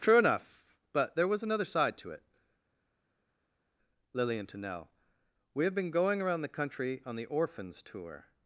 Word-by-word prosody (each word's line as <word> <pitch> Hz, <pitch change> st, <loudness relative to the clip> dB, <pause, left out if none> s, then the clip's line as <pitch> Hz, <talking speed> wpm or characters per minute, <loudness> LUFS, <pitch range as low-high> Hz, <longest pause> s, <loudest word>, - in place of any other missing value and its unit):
True 225 Hz, +2 st, +9 dB
enough, 240 Hz, -, +3 dB, 0.2 s
but -, -, +1 dB
there 175 Hz, +2 st, +5 dB
was 210 Hz, +2 st, 0 dB
another 215 Hz, -3 st, +1 dB
side -, -, +2 dB
to -, -, -12 dB
it: -, -, -14 dB, 1.9 s
Lillian 115 Hz, -5 st, -1 dB
to 100 Hz, -, -13 dB
Nell: 90 Hz, -5 st, -8 dB, 0.6 s
We 145 Hz, +4 st, +2 dB
have 190 Hz, +1 st, +2 dB
been 185 Hz, -4 st, -1 dB
going 190 Hz, +4 st, +3 dB
around 180 Hz, -4 st, 0 dB
the 145 Hz, -, -7 dB
country 130 Hz, -3 st, -3 dB
on 120 Hz, -, -7 dB
the 115 Hz, 0 st, -6 dB
"Orphans" 145 Hz, -, -3 dB
tour. -, -, -14 dB
150 Hz, 165 wpm, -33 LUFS, 120-190 Hz, 1.9 s, True